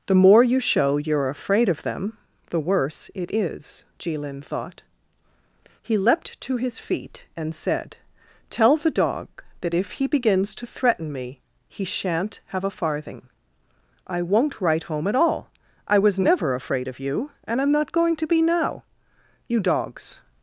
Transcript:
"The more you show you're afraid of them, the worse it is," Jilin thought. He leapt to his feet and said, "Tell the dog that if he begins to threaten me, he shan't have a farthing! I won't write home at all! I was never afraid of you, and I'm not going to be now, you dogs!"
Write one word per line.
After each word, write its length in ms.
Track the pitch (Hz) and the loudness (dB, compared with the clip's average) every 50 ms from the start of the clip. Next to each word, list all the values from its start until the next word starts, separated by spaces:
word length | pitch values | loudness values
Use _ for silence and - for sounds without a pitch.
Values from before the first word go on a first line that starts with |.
| _ | _
"The 80 | - 190 | 4 4
more 280 | 185 185 190 208 226 254 | 8 8 8 8 8 6
you 160 | 240 247 262 | 4 2 0
show 380 | - - - 185 139 139 143 | 0 0 0 2 2 2 0
you're 320 | 147 147 156 151 147 139 131 | 0 0 0 0 0 0 -2
afraid 400 | 143 - - - 196 220 240 202 | -4 -6 -2 0 2 2 4 2
of 140 | 160 - - | 0 -2 -2
them, 340 | 123 113 135 170 214 - _ _ _ _ _ _ _ | -6 -4 -4 -6 -6 -8 _ _ _ _ _ _ _
the 100 | - 165 | -4 -4
worse 520 | 143 165 196 151 135 151 - - - - _ | -2 0 0 0 0 -2 -4 -8 -10 -8 _
it 180 | 190 175 - | -8 -6 -4
is," 520 | - 220 202 147 - 151 147 - - - _ _ _ _ | -2 -2 -2 -2 -4 -8 -12 -16 -18 -18 _ _ _ _
Jilin 420 | - 170 156 147 147 143 139 139 | -6 -6 -4 -4 -6 -8 -8 -10
thought. 420 | 139 - 156 127 120 175 - - _ _ _ _ _ _ _ _ _ _ _ _ _ _ _ _ _ - _ _ | -10 -6 -6 -6 -6 -8 -12 -18 _ _ _ _ _ _ _ _ _ _ _ _ _ _ _ _ _ -20 _ _
He 140 | _ - 220 | _ -2 0
leapt 420 | 202 190 214 294 - - - - _ | 2 4 2 2 2 -2 -16 -14 _
to 160 | - - 262 | -6 -6 -4
his 240 | 233 247 247 - - | -2 -2 -4 -6 -8
feet 460 | - - 190 131 110 - - - - _ _ | -4 -4 -4 -4 -4 -12 -18 -20 -20 _ _
and 180 | 165 156 156 | -6 -6 -6
said, 440 | 156 - - 185 160 - - - - _ _ _ _ _ _ _ _ _ _ _ | -6 -4 -2 -2 -2 -2 -4 -8 -16 _ _ _ _ _ _ _ _ _ _ _
"Tell 280 | - - 226 240 294 | 0 2 4 4 4
the 180 | 311 - 320 233 | 4 2 0 2
dog 320 | 202 170 143 - 78 - - _ - - - - - | 2 0 0 0 -4 -8 -10 _ -20 -20 -20 -14 -6
that 160 | - 170 170 | -4 0 0
if 180 | 170 196 - | 0 -2 -2
he 140 | - - 269 | -4 -4 -2
begins 480 | - - 262 - 226 196 185 196 208 - | 0 0 2 2 4 4 4 2 -2 -6
to 120 | - 240 | -12 -14
threaten 440 | - - - - 247 - - 165 151 | -14 -8 0 0 0 0 0 -4 -6
me, 300 | 143 131 127 123 131 _ _ _ _ _ _ | -6 -6 -8 -8 -10 _ _ _ _ _ _
he 160 | _ - - | _ -8 -6
shan't 560 | 196 - - - - 185 170 160 190 220 - - _ | -6 -4 -4 -4 -2 0 0 0 -2 -4 -6 -14 _
have 160 | _ - 185 | _ -6 -4
a 80 | 185 196 | -4 -4
farthing! 580 | - - 175 156 147 151 151 117 131 117 - _ _ _ _ _ _ _ _ _ _ _ _ _ _ _ _ | -4 -2 -2 -2 -2 -4 -6 -10 -12 -14 -16 _ _ _ _ _ _ _ _ _ _ _ _ _ _ _ _
I 160 | - 180 175 | -6 -4 -4
won't 380 | 175 170 196 220 285 294 - - | -2 2 2 2 2 0 -2 -2
write 240 | 190 170 156 165 - | 0 0 0 0 -2
home 240 | - 160 151 156 196 | -4 -4 -2 -2 0
at 80 | 220 | 2
all! 340 | 254 339 302 101 82 - _ _ _ _ _ _ _ _ | 2 2 2 0 -4 -8 _ _ _ _ _ _ _ _
I 140 | - 208 202 | 2 2 4
was 180 | 196 208 185 | 4 4 2
never 380 | 190 190 285 370 294 185 139 127 | 4 2 2 2 2 2 -2 -2
afraid 320 | 131 - - 147 127 127 | -2 -2 -2 -4 -2 -2
of 140 | 127 127 - | -6 -8 -6
you, 320 | 135 139 139 180 277 302 _ _ _ | -4 -2 -2 -2 -4 -6 _ _ _
and 160 | - 226 254 | -4 -2 0
I'm 120 | 277 285 | 2 2
not 180 | 294 294 302 - | 2 2 0 0
going 240 | - 339 339 339 330 | 0 2 2 2 2
to 100 | - 320 | 0 0
be 140 | 302 330 330 | 0 2 2
now, 440 | 320 330 339 349 311 - - - _ _ _ _ _ _ _ _ _ _ _ _ _ _ | 4 2 2 0 0 -2 -4 -8 _ _ _ _ _ _ _ _ _ _ _ _ _ _
you 100 | 233 233 | -2 0
dogs!" 600 | 175 180 156 131 117 123 120 - - - - - _ _ _ _ | 2 2 2 2 0 -4 -8 -10 -10 -10 -10 -12 _ _ _ _